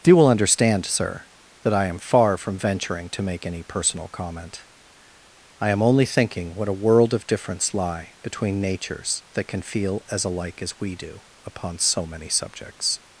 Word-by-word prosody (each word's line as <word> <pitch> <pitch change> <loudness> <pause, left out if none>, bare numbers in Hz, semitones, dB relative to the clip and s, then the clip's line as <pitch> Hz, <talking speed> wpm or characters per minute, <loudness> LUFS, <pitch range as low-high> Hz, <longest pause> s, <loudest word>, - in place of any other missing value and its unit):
You 175 +1 +10
will 160 -4 +9
understand, 110 -3 +4
sir, - - -2 0.3
that 110 - +1
I 100 0 +2
am 90 -1 -6
far 115 -6 +4
from 95 +2 -6
venturing 90 -3 -3
to - - -6
make 90 -3 -5
any 85 -2 -7
personal - - -1
comment. 85 -2 -11 0.9
I 105 - 0
am 100 +1 +2
only 130 +2 +5
thinking 90 -10 -1
what 105 +1 -5
a 100 - -1
world 110 +4 +5
of 115 -3 -2
difference 95 -3 -1
lie 90 -5 -5
between 100 -2 -4
natures 95 -2 -3
that - - -4
can - - -6
feel 100 -1 -4
as 100 -3 -1
alike 90 -2 -6
as 90 -2 -7
we 95 -3 -6
do - - -14 0.2
upon 85 -1 -10
so 85 0 +3
many 80 -1 -13
subjects. - - -1
95 Hz, 175 wpm, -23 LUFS, 90-110 Hz, 0.9 s, You